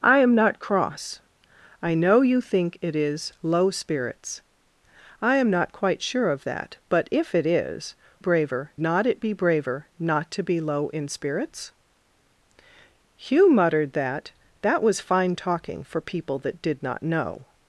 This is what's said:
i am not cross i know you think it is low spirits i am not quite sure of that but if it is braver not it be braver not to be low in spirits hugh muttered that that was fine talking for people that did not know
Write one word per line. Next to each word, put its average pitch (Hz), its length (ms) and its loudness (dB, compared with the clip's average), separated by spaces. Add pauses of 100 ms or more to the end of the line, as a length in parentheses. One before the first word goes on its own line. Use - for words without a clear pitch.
i 254 140 6
am 247 160 6
not 220 240 4
cross - 640 -4 (580)
i 170 140 -2
know 180 280 4
you 254 200 2
think 180 400 -2
it 165 140 -4
is 151 380 -4 (100)
low 170 260 2
spirits - 720 -6 (800)
i 247 140 2
am 254 160 2
not 175 220 0
quite - 280 -2
sure 240 300 -2
of 139 120 -4
that - 340 -10 (120)
but 170 220 0
if 330 240 -2
it 160 100 2
is 156 500 -2 (220)
braver 151 640 -2
not 170 260 0
it - 140 0
be 220 120 -2
braver 151 540 0 (100)
not 156 360 -2
to 196 100 -6
be 170 160 0
low 151 300 -2
in 151 180 -6
spirits - 640 -6 (1400)
hugh 359 340 4
muttered 156 440 4
that 139 400 -4 (300)
that 220 200 2
was 214 160 2
fine 185 380 0
talking - 480 -6
for - 160 -6
people 147 380 -6
that - 220 -6
did 151 220 -4
not 127 180 -6
know 151 460 -4 (220)